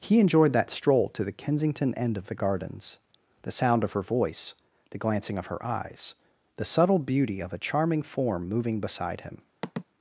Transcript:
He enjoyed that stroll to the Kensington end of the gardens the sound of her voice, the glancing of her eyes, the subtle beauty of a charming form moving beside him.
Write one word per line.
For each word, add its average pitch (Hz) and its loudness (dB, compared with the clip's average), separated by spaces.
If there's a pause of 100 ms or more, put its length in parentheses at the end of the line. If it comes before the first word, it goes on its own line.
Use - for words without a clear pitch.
He 220 4
enjoyed 156 6
that 117 2
stroll 127 4
to - -4
the 98 -2
Kensington 143 0
end 117 -2
of 92 -10
the - -8
gardens 98 -4 (460)
the - -6
sound 117 2
of 101 -4
her 98 0
voice, 107 -2 (380)
the 104 -10
glancing 107 -2
of 90 -6
her - -8
eyes, - -6 (440)
the 107 -4
subtle 180 4
beauty 127 0
of 87 -6
a 90 -8
charming 156 0
form 101 -2
moving 113 0
beside 90 -4
him. 85 -14 (600)